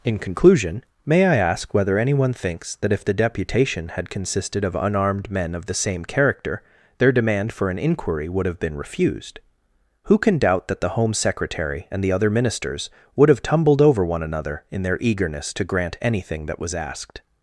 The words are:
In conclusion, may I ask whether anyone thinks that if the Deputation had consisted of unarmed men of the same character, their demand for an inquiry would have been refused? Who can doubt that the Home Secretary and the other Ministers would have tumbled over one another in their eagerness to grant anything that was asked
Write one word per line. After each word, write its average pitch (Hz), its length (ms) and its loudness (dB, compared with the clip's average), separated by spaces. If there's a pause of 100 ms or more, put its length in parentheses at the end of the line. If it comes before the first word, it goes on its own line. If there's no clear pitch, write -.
In 110 140 -2
conclusion, 98 640 4 (220)
may 175 220 4
I 170 80 4
ask 87 400 0
whether 98 240 4
anyone 131 340 2
thinks - 440 -6
that 104 140 0
if 101 140 0
the 101 80 0
Deputation 101 760 0
had 87 200 -8
consisted 98 540 -4
of 90 120 -2
unarmed 98 540 0
men 90 240 -4
of 85 140 -8
the 92 80 -4
same 87 300 -4
character, - 580 -2 (340)
their 127 140 6
demand 110 420 0
for 95 160 -2
an 92 80 -2
inquiry 85 500 -2
would 92 200 -2
have 85 120 -4
been 80 140 -2
refused? 71 680 -4 (640)
Who 214 120 6
can 196 220 2
doubt 92 300 2
that 98 120 -4
the - 160 -2
Home 113 160 0
Secretary 80 760 -4
and 98 140 -4
the 95 80 2
other 104 180 2
Ministers 104 600 -2 (260)
would 147 120 8
have 143 140 4
tumbled 151 400 2
over 120 220 4
one 85 180 -2
another 78 480 -6
in 92 120 -6
their 92 180 -2
eagerness 92 540 -2
to 101 100 -4
grant 87 360 -4
anything 85 460 -4
that - 140 -8
was 85 160 -6
asked - 440 -10 (220)